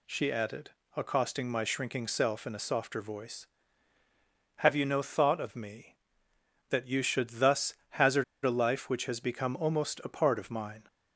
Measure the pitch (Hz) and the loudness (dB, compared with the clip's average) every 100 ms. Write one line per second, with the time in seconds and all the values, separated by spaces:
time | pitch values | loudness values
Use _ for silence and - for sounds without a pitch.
0 | - - 139 120 110 139 - _ _ - | -8 -2 0 0 -2 -4 -12 _ _ -6
1 | 131 139 123 - 123 117 110 - 127 131 | 0 0 0 -2 -2 -2 -2 -4 -4 -4
2 | 117 - 123 107 - 104 - 123 - 113 | -4 0 0 0 -8 -8 -2 -2 -2 -8
3 | 104 104 113 - - _ _ _ _ _ | -6 -10 -10 -14 -16 _ _ _ _ _
4 | _ _ _ _ _ - 156 147 139 139 | _ _ _ _ _ 2 2 2 0 0
5 | 139 - 143 170 120 123 104 110 - _ | -2 2 4 4 -4 -8 -12 -14 -20 _
6 | _ _ _ _ _ _ _ 131 127 135 | _ _ _ _ _ _ _ -2 0 0
7 | 127 - 120 117 131 143 - - _ - | 2 0 -2 4 4 4 -2 -8 _ 4
8 | 139 139 127 _ 131 120 117 135 - 127 | 4 6 0 _ 0 4 2 2 -2 -2
9 | - 117 - - 131 127 160 156 147 - | -2 -2 -4 -2 -4 0 0 0 -2 -6
10 | - - 151 110 95 113 107 107 - _ | -10 2 4 4 -2 -6 -6 -12 -20 _
11 | _ | _